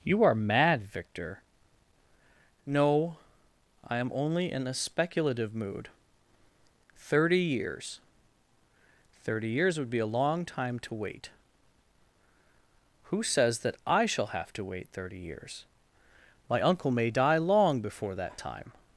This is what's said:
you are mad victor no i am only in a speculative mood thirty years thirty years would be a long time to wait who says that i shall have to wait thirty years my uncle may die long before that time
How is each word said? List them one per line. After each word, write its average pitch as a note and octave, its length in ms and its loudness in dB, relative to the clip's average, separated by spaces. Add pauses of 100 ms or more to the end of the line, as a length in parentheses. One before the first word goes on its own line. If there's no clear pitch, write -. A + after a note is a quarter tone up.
you G3+ 200 2
are D#3+ 100 6
mad A2 580 4
victor - 520 -10 (1200)
no D3 520 2 (720)
i A#2+ 100 -2
am B2 160 -2
only E3 380 0
in C3 140 -4
a B2+ 80 -4
speculative C3 800 -2
mood G#2 360 -6 (1080)
thirty E3 400 4
years A#2+ 600 -4 (1200)
thirty A2 260 -2
years D#3+ 280 0
would C3 120 -4
be A#2 100 0
a A2+ 60 2
long C#3+ 400 0
time B2 340 -6
to - 160 -10
wait - 340 -8 (1800)
who G3+ 160 -2
says A#2 380 2
that - 160 -2 (100)
i G3 200 2
shall A#2+ 220 -2
have - 260 -6
to G#2+ 100 -6
wait F#2 260 -8
thirty F#2 300 -10
years - 460 -12 (840)
my A#2 120 2
uncle D3 300 2
may A#2 200 2
die C3+ 300 4
long E3+ 420 4
before G#2 340 -6
that F2+ 240 -6
time - 360 -12 (220)